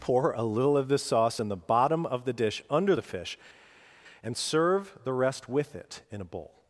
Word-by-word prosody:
Pour 125 -1 +2
a 110 - -5
little 125 +6 +2
of 135 - -2
this 140 0 +2
sauce 115 -4 +2
in 105 - -3
the 100 - -5
bottom 125 - +2
of 125 -1 -4
the 130 - -2
dish 110 -3 -2
under 170 +7 +3
the - - -1
fish, - - -9 0.9
and 115 +2 -8
serve 180 +8 +1
the 130 - -2
rest 130 +1 -1
with 145 +4 -2
it - - -15
in 105 - -11
a 95 - -10
bowl. 85 - -13
130 Hz, 215 wpm, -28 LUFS, 115-145 Hz, 0.9 s, under